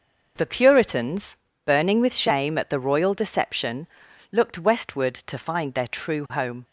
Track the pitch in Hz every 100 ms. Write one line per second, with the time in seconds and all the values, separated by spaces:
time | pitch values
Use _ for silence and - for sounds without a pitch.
0 | _ _ _ - 160 - 254 277 214 127
1 | 117 185 - - _ _ - 143 180 220
2 | 247 - 233 139 143 156 - 143 131 143
3 | 185 196 208 - - - 127 120 170 -
4 | - - _ 208 - 175 175 226 - 139
5 | 131 - - 135 - 170 147 127 120 -
6 | - 151 143 147 127 123 123